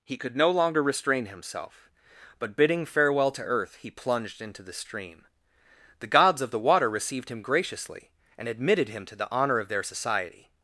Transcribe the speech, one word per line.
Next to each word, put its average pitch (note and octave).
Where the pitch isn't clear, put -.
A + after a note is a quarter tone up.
He C3
could A#2+
no D#3
longer E3
restrain C3+
himself, -
but G#2+
bidding D#3+
farewell C#3+
to C3
earth, G#2+
he A2+
plunged A#2
into G#2
the F#2
stream. F2
The A2+
gods D3+
of B2
the A2+
water C#3
received A2
him A2+
graciously, -
and A#2
admitted B2+
him G#2
to G#2+
the G#2
honor B2+
of G2+
their G2+
society. F#2+